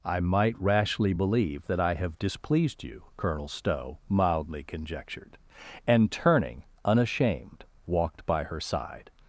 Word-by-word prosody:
"I 90 - -1
might 100 +6 +2
rashly 100 +1 +2
believe 95 -5 0
that 90 -1 -1
I 85 0 +3
have 85 -1 -5
displeased 150 - 0
you," - - -13
Colonel 75 -2 -3
Stow 65 -3 -4
mildly 80 -6 +1
conjectured, 80 +1 -10 0.5
and 115 -3 +6
turning, - - +3 0.2
unashamed, 115 +3 +1 0.2
walked 85 -2 -2
by - - +1
her - - -8
side. - - -6
90 Hz, 130 wpm, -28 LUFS, 80-105 Hz, 0.5 s, and